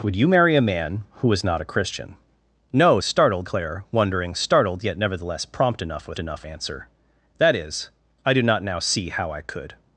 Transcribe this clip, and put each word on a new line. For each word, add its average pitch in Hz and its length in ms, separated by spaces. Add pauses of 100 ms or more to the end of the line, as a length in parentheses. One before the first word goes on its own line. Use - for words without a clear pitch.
Would 104 120
you 117 120
marry 175 280
a 143 60
man 92 420 (140)
who - 100
was 104 160
not 82 180
a 92 40
Christian?"" - 500 (580)
No," 143 280
startled 98 480
Claire, 90 480
wondering, 92 440
startled 101 480
yet 90 140
nevertheless 87 480
prompt 123 360
enough 80 260
with 80 120
enough 78 260
answer;" 76 440 (500)
that 156 180
is, 76 340 (360)
I 131 80
do 131 80
not 110 220
now 92 160
see 87 300
how 85 220
I 76 100
could. - 340 (220)